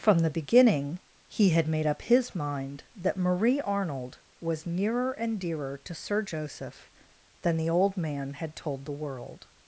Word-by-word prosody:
From 200 -6 +6
the 160 -1 +2
beginning 165 - +5 0.3
he 205 -3 +4
had 165 -2 +3
made 155 -1 0
up 150 -1 0
his 245 +1 +4
mind 140 -4 -5
that 190 -1 -1
Marie 185 +9 +3
Arnold 175 - -3 0.2
was 165 -1 -3
nearer 215 +9 0
and 225 -4 -3
dearer 150 -6 -4
to 175 - -9
Sir 205 +6 -2
Joseph 155 -7 -8 0.5
than 170 -1 +2
the 160 0 0
old 190 +4 +3
man 140 -4 -4
had 155 +2 -7
told 140 -3 -6
the 145 - -6
world. 140 -4 -9
165 Hz, 165 wpm, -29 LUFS, 145-200 Hz, 0.5 s, From